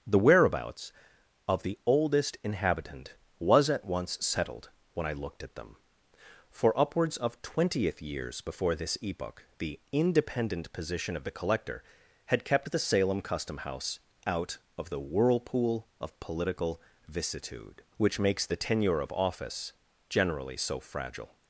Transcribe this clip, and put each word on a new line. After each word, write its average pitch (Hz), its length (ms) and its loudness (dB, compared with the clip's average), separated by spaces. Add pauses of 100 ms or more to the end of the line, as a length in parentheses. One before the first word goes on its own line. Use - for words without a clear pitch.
The 101 120 6
whereabouts 104 720 4 (560)
of 92 160 2
the 95 240 -4
Oldest 143 560 2
Inhabitant 87 760 -2 (220)
was 131 320 6
at 143 140 -2
once 90 420 -4
settled 67 440 -4 (240)
when 82 140 -2
I 76 60 -2
looked 71 280 -8
at - 140 -14
them. 55 220 -14 (760)
For - 280 4
upwards 165 380 2
of 120 240 -4
twentieth 147 580 0
years 67 420 -6
before 85 340 0
this 80 260 -4
epoch, 92 440 -8 (120)
the 156 220 -6 (120)
independent 135 800 -2
position 85 440 -6
of 69 80 -8
the - 100 -8
Collector 92 500 -4 (420)
had - 180 0
kept - 280 0
the 165 60 -2
Salem 98 440 2
Custom - 360 -6
House - 420 -8 (260)
out 87 320 -2 (180)
of 82 140 -8
the 71 100 -4
whirlpool 117 880 0 (100)
of - 220 -10
political 85 600 -2 (280)
vicissitude, 76 720 -8 (140)
which 104 240 2
makes 101 240 2
the 87 120 -2
tenure 101 440 2
of 69 120 -4
office - 600 -4 (380)
generally 73 480 0
so - 200 -2
fragile. 64 580 -8 (140)